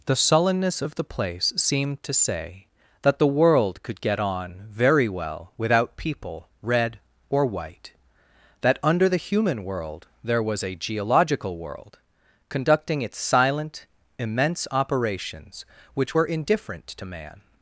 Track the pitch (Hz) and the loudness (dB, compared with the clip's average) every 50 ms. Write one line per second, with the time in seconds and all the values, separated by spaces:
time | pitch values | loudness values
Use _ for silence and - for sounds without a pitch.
0 | _ - 135 - - - 160 160 175 190 185 185 190 185 - - 139 156 - - | _ 0 0 2 4 4 4 4 4 2 2 2 0 -2 -2 -2 -6 -6 -4 -6
1 | 160 _ - - 107 90 85 92 - - - - - - 143 139 139 143 143 - | -8 _ -4 -4 -4 -4 -4 -2 -2 -2 0 0 0 0 0 0 0 -2 -4 -8
2 | - - 135 - - - 98 82 80 82 92 95 _ _ _ _ _ _ _ _ | -6 -4 0 0 0 0 -2 -4 -6 -8 -12 -18 _ _ _ _ _ _ _ _
3 | - 139 139 _ 156 143 139 143 165 170 160 135 110 95 90 - - - 104 - | 2 2 4 _ 2 4 4 6 6 6 6 6 4 2 -2 -6 -10 -10 -10 -4
4 | - 113 104 104 104 98 92 90 90 90 90 92 104 110 101 107 120 135 156 147 | -2 -2 0 0 0 -2 -2 -4 -6 -8 -12 -14 -16 -14 -2 2 4 4 6 4
5 | 123 107 92 90 82 78 78 82 82 - _ - 110 110 120 117 - - _ - | 4 2 -2 -4 -6 -6 -6 -8 -12 -16 _ -6 0 4 4 4 2 0 _ -8
6 | - 160 147 _ - 90 82 80 - _ _ _ - 113 120 120 117 117 117 - | -6 -6 -6 _ -8 -10 -10 -10 -14 _ _ _ -2 0 0 2 0 -2 -6 -14
7 | _ _ _ _ _ _ 139 139 143 123 101 87 80 78 - _ - - _ _ | _ _ _ _ _ _ 0 2 2 0 -2 -4 -8 -8 -12 _ -20 -20 _ _
8 | _ _ _ _ _ _ _ _ _ _ _ _ - 127 135 - - 151 165 175 | _ _ _ _ _ _ _ _ _ _ _ _ 2 2 2 4 2 2 4 4
9 | 185 190 180 170 - - 202 208 220 190 135 107 90 92 95 90 80 78 76 78 | 4 2 2 0 -2 0 0 0 2 0 -2 -2 -4 -6 -6 -4 -6 -6 -10 -12
10 | - _ _ _ - 113 117 117 110 110 107 101 104 92 92 87 - - 110 107 | -16 _ _ _ -4 0 0 0 2 0 -2 -2 -4 -6 -6 -6 -6 -6 -4 -4
11 | 101 107 123 151 180 151 147 - - 98 87 82 82 73 - - - - - _ | 0 4 4 4 4 4 0 -2 -2 -6 -6 -6 -8 -10 -10 -12 -14 -20 -20 _
12 | _ _ _ _ _ _ _ _ _ _ - 143 127 156 151 156 _ - 160 147 | _ _ _ _ _ _ _ _ _ _ -6 -2 4 4 4 2 _ -4 -4 -4
13 | 120 101 - - - - - 123 127 135 143 151 151 156 - - - _ _ _ | -4 -6 -6 -8 -2 2 4 4 4 4 2 -2 -4 -8 -10 -16 -20 _ _ _
14 | _ _ _ - 123 110 110 120 139 160 175 - - - - 131 135 - 143 127 | _ _ _ -6 -4 -2 0 0 0 0 0 -4 -6 -2 -2 -2 0 0 0 0
15 | 120 110 101 92 - - - 78 - - - - - _ - - - _ _ 135 | 0 -2 -2 -4 -6 -10 -12 -14 -16 -18 -18 -20 -20 _ -20 -20 -20 _ _ -2
16 | 131 - - 160 160 160 170 160 151 - 208 214 - - 95 85 - - - - | -2 2 2 0 0 2 -2 -4 0 0 0 0 0 -10 -12 -12 -12 -14 -14 -12
17 | 101 92 90 82 76 73 80 101 _ _ _ _ | -10 -10 -10 -10 -12 -14 -16 -18 _ _ _ _